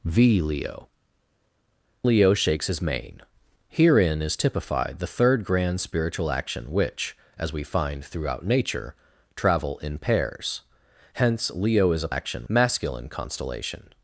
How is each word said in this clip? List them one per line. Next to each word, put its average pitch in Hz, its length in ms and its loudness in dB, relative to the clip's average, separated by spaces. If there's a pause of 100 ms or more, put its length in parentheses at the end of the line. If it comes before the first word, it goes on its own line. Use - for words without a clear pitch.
V. 104 380 4
Leo - 480 -6 (1160)
"Leo 104 300 6
shakes 78 320 0
his 76 160 -4
mane." 60 400 -6 (480)
Herein 101 500 4
is 78 160 -2
typified 73 640 -2
the 87 80 -4
third 123 400 2
grand 90 340 0
spiritual 82 500 -2
action 65 400 -6
which, 82 460 -2 (220)
as 78 160 -4
we 76 100 -6
find 73 400 -4
throughout 76 400 -6
Nature, 90 500 -2 (420)
travel 78 420 0
in 73 200 -6
pairs; - 640 -2 (520)
hence 117 380 0
Leo 98 400 4
is 80 120 0
a 73 60 -4
action, - 400 -6
masculine 76 600 0
constellation. - 800 -8 (160)